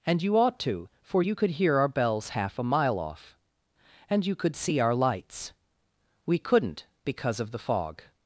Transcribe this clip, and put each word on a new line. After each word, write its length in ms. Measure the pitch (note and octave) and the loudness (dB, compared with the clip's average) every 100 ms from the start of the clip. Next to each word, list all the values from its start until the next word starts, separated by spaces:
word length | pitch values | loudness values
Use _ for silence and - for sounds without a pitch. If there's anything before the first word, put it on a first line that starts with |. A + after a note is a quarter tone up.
And 180 | - E3+ | 0 -2
you 140 | F#3+ G#3+ | 2 2
ought 220 | B3 - | 2 0
to, 300 | C3+ F#2 F2 _ | -4 -4 -8 _
for 200 | _ F#3 | _ 0
you 160 | F3+ | 0
could 180 | G#3+ G3+ | 0 -2
hear 260 | D3+ F3+ C#3 | 2 4 4
our 100 | C#3 | 2
bells 420 | C3 A#2 G#2+ - | 2 2 0 -2
half 300 | A2+ G2 - | -4 -4 -2
a 40 | |
mile 360 | A#2+ D3 C#3 G2 | 0 2 2 0
off." 360 | D#2 D#2 - _ _ _ _ _ _ - _ | -4 -10 -20 _ _ _ _ _ _ -20 _
"And 160 | G#3 | 0
you 100 | F#3 | 0
could 200 | F#3+ F3 | -2 -2
see 240 | C#3+ - D3 | -2 -2 2
our 160 | A#2 | 2
lights." 580 | A#2+ C3 F#2+ - - - _ _ _ _ _ _ _ | 2 0 0 -10 -16 -16 _ _ _ _ _ _ _
"We 140 | - E3+ | -4 -2
couldn't, 480 | - A#3 A2+ D2 - _ | 2 2 2 -8 -18 _
because 340 | - - - G2+ | -8 -4 -4 -4
of 120 | A2 | -6
the 80 | A#2+ | -8
fog." 440 | - G#2+ D#2 D#2+ - _ | -2 -2 -2 -10 -20 _